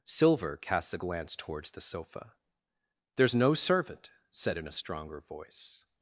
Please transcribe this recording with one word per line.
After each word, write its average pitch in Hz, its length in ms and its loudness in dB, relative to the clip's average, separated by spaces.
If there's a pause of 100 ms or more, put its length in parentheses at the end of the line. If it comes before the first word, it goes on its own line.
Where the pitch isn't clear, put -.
Silver 110 520 4
casts - 360 -2
a - 40 -4
glance 85 400 -4
towards - 360 -8
the - 100 -10
sofa. - 540 -8 (800)
"There's 123 200 6
no 127 180 6
servant," - 580 0 (180)
said - 280 -2
in 80 100 -8
a 73 40 -10
stronger 78 480 -8
voice. - 640 -10 (180)